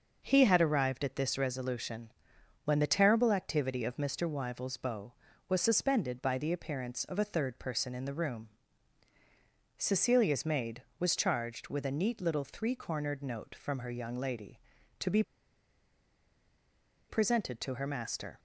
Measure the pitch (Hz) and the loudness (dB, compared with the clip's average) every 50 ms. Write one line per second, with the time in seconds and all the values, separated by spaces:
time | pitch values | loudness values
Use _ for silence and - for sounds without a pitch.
0 | _ _ _ _ _ - - 277 269 208 185 170 170 151 151 143 135 131 131 - | _ _ _ _ _ 4 6 6 8 8 8 6 6 4 4 2 2 0 0 -2
1 | 147 151 _ - 135 - - 135 135 131 123 131 127 127 123 117 - - 117 117 | -4 -2 _ 0 -2 0 0 0 0 -2 -2 -2 -2 -2 -2 -2 -4 -6 -8 -8
2 | 117 110 _ _ _ _ - - - _ _ _ _ - 151 151 147 - - - | -10 -14 _ _ _ _ -20 -20 -20 _ _ _ _ 2 4 4 4 2 4 6
3 | 202 202 226 220 240 233 208 190 - - - 151 131 131 131 123 113 120 - - | 6 6 6 6 4 4 2 2 -2 0 0 0 0 0 -2 -2 -2 -2 -2 -2
4 | 143 139 - - 175 165 151 139 131 123 123 - 127 131 - - - 127 113 104 | -2 -2 -2 -2 -2 -2 -2 -2 -4 -4 -4 -4 -6 -6 -6 -4 -4 -4 -4 -4
5 | 101 117 _ _ _ - - _ _ _ 185 180 - 226 220 - - 180 269 233 | -8 -12 _ _ _ -20 -20 _ _ _ 0 2 2 2 0 2 2 2 2 2
6 | 143 127 123 127 - 135 127 131 147 156 175 175 - - 147 135 127 123 123 - | 0 -2 -4 -2 0 0 0 0 0 -2 -2 -2 -4 -6 -4 -4 -4 -6 -6 -8
7 | - - 175 185 208 - - 170 143 131 123 _ - 131 123 - - 127 127 127 | -8 -4 -2 -2 -2 0 0 0 0 0 -4 _ -6 -4 -4 -2 -4 -4 -4 -4
8 | 131 139 139 151 170 143 120 110 113 110 _ _ _ _ _ _ _ _ _ _ | -4 -4 -2 -2 -2 -4 -4 -6 -10 -14 _ _ _ _ _ _ _ _ _ _
9 | _ _ _ _ _ _ _ _ _ _ _ _ _ _ _ - - - 202 - | _ _ _ _ _ _ _ _ _ _ _ _ _ _ _ -8 -2 -2 0 0
10 | - - 240 254 220 160 143 127 - 156 156 139 117 117 113 - - _ _ _ | 2 4 4 4 6 4 2 0 0 0 0 0 -2 -4 -6 -10 -14 _ _ _
11 | 170 175 - - - 196 147 120 117 120 120 - - - - 143 123 135 135 147 | -2 -2 0 0 0 0 0 0 -2 -4 -8 -10 -10 -4 -4 -2 -2 0 0 0
12 | 180 226 233 - 185 170 156 147 139 - - - 214 233 254 - - - 160 151 | 0 0 -2 0 -2 0 0 0 -4 -4 -8 -4 -4 -4 -4 -4 -4 -4 -2 -2
13 | 147 147 143 135 139 135 120 110 - - - - - - 143 131 120 123 120 120 | 0 -2 -4 -4 -4 -4 -4 -6 -8 -10 -16 -10 -6 -4 -4 -4 -4 -6 -6 -6
14 | 117 117 123 123 131 135 127 110 104 - - _ _ - _ _ - _ _ _ | -4 -4 -4 -4 -2 -4 -4 -6 -8 -14 -16 _ _ -20 _ _ -20 _ _ _
15 | - 180 165 214 214 _ _ _ _ _ _ _ _ _ _ _ _ _ _ _ | -2 2 2 2 2 _ _ _ _ _ _ _ _ _ _ _ _ _ _ _
16 | _ _ _ _ _ _ _ _ _ _ _ _ _ _ _ _ _ _ _ _ | _ _ _ _ _ _ _ _ _ _ _ _ _ _ _ _ _ _ _ _
17 | _ _ - - 214 - 240 226 - - 123 - - - 127 117 135 147 143 123 | _ _ 0 0 2 2 2 0 0 -2 -8 -6 -6 -6 -4 -4 -4 -4 -2 -4
18 | 113 - - - - 95 69 - | -4 -6 -8 -8 -8 -12 -12 -12